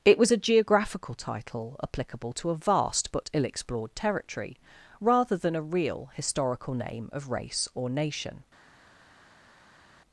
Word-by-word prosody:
It 415 -2 +10
was 240 0 +7
a 240 - +7
geographical 210 - +4
title 115 +1 -8
applicable 120 -3 -7
to 170 - -3
a 170 - +1
vast 190 +5 +2
but - - -4
ill - - +3
explored 115 -2 -6
territory, 210 -1 -3 0.4
rather 240 -1 +5
than 170 -2 0
a - - -1
real 170 +3 -2
historical 135 -3 -1
name 115 -3 -6
of 140 -2 -8
race 120 - -1
or 125 0 -3
nation. 150 +2 -4
150 Hz, 135 wpm, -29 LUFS, 125-205 Hz, 0.4 s, It